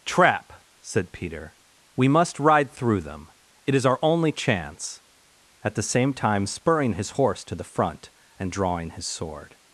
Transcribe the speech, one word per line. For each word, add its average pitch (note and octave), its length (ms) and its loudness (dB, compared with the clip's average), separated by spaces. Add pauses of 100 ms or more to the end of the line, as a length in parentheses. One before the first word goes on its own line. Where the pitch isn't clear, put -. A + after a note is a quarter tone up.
"Trap!" - 600 2 (140)
said - 320 -4
Peter. D#2 440 -12 (400)
"We C3 120 4
must D#3+ 320 2
ride D3 300 4
through A2+ 300 0
them, D2+ 320 -14 (340)
it C3+ 80 2
is B2+ 120 2
our C3 160 4
only D#3+ 280 4
chance," E2+ 720 -4 (600)
at A2 120 -4
the A2 80 -2
same C3 300 0
time G#2+ 340 0
spurring C#3+ 480 0
his G#2+ 180 -6
horse A2+ 340 -2
to G2 100 -8
the F2 80 -10
front - 460 -4 (280)
and F#2 140 -6
drawing F2 380 -2
his - 180 -12
sword. D#2 500 -12 (160)